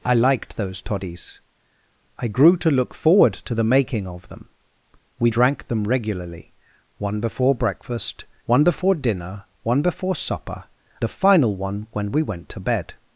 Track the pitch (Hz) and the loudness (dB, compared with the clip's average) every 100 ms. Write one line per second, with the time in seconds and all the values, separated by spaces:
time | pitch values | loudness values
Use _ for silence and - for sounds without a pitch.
0 | - 123 123 135 - - 98 92 - 98 | 2 2 2 0 -4 -6 -6 -6 -4 -4
1 | 92 87 - - _ _ _ _ _ _ | -4 -10 -12 -16 _ _ _ _ _ _
2 | _ - 120 104 156 185 165 131 123 - | _ -8 -6 4 6 6 0 0 -2 -2
3 | 156 196 131 - - 113 113 131 131 113 | 2 6 4 2 -4 -2 2 2 2 -4
4 | 92 90 - 90 - _ _ _ _ _ | -6 -10 -12 -16 -16 _ _ _ _ _
5 | _ _ 117 113 123 143 - 113 104 127 | _ _ 0 4 2 0 -4 -4 0 -2
6 | 107 92 87 85 - _ _ _ _ _ | -2 -4 -6 -10 -16 _ _ _ _ _
7 | 101 104 113 - 127 127 107 95 - 120 | -4 -2 -4 0 0 2 -2 -2 -8 -6
8 | - - - _ - 123 156 - 185 175 | -6 -10 -20 _ 0 4 4 2 0 0
9 | 127 95 87 101 - _ 117 131 170 - | 0 -2 -6 -10 -14 _ -2 0 0 -2
10 | 185 180 - 95 - - - _ _ _ | -4 -2 -2 -4 -6 -12 -12 _ _ _
11 | 113 - 196 190 120 95 95 101 110 107 | -4 0 4 4 4 0 -4 -4 -6 -6
12 | 101 139 131 87 - - 98 110 82 - | -2 -2 -2 -6 -8 -6 -2 -2 -4 -16
13 | _ | _